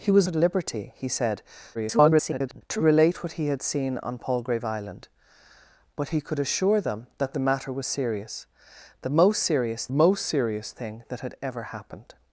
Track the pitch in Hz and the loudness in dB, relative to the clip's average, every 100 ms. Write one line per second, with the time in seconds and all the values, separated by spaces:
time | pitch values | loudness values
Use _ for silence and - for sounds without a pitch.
0 | - 196 185 160 175 185 - 110 113 - | 6 4 4 2 2 2 -2 -6 -8 -8
1 | 131 - 117 104 _ - - 117 107 117 | -6 -2 -2 -2 _ -20 -10 -6 0 6
2 | 151 156 - - 131 - _ - 160 151 | 6 6 2 -4 -4 -6 _ 2 4 6
3 | 160 - 165 - 147 139 - 147 135 127 | 4 2 -8 -4 -2 -2 -2 -2 -2 -4
4 | 107 123 - 127 123 117 117 110 101 95 | -6 -8 -2 -2 0 -2 -2 -4 -6 -12
5 | - _ _ _ - - _ _ _ - | -18 _ _ _ -20 -20 _ _ _ -8
6 | 143 156 - 147 139 - 185 214 143 107 | -4 -4 -2 -4 -2 0 2 2 0 -6
7 | 120 _ 135 139 135 135 139 131 - - | -10 _ -4 0 0 0 -2 -8 -6 -4
8 | 123 104 110 - - _ - - - _ | -2 -2 -6 -14 -16 _ -20 -20 -20 _
9 | 131 147 190 208 - 143 117 113 - 139 | 0 4 4 4 0 0 0 -4 -4 4
10 | 165 196 - 147 117 107 104 - 113 110 | 4 4 -2 0 0 -2 -8 -10 -10 -10
11 | - 123 127 - 135 120 104 107 - 190 | -12 -10 -10 -8 -8 -8 -10 -12 -12 -18
12 | - - _ | -18 -20 _